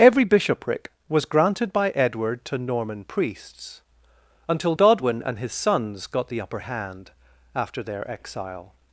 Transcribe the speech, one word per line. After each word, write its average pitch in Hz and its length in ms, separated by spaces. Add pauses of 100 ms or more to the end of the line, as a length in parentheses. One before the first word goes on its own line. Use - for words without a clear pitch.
Every 247 220
bishopric - 640 (200)
was 156 160
granted 190 460
by 202 200
Edward 117 540
to 143 120
Norman 117 460
priests, - 800 (680)
until 165 240
Godwin 160 540
and 113 160
his 123 120
sons 110 540
got - 220
the 117 120
upper 98 200
hand 98 500 (420)
after 120 300
their 101 260
exile. 95 680 (180)